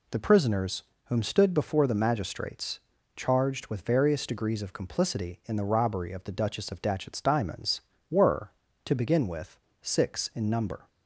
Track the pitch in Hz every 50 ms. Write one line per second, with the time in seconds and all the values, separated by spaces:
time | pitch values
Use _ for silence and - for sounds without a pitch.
0 | _ _ - 113 - - 208 202 147 117 104 95 95 92 - - - _ _ _
1 | _ _ 123 117 107 - - - 202 190 175 160 - - - 151 143 127 113 104
2 | 110 117 120 107 98 - - - - - - - - - - - _ _ _ _
3 | _ _ _ - - - 127 127 131 139 135 131 - - - 101 - - 120 131
4 | 143 151 147 139 - - 117 101 110 110 113 104 104 92 _ - 95 90 - -
5 | 185 185 - 98 90 87 82 _ _ - 110 104 101 101 110 113 120 113 107 92
6 | 87 90 92 92 _ - 92 101 110 101 - - - - 95 87 - 110 95 95
7 | - - - - _ 135 147 151 110 80 - - - - - - _ _ _ _
8 | _ _ 160 190 190 120 73 - - - _ _ _ _ _ _ _ - 143 117
9 | 120 110 160 165 127 90 82 78 78 - - _ _ _ _ _ - - - -
10 | 135 - - - - - _ - 110 107 110 117 113 92 - - - _ _ _
11 | _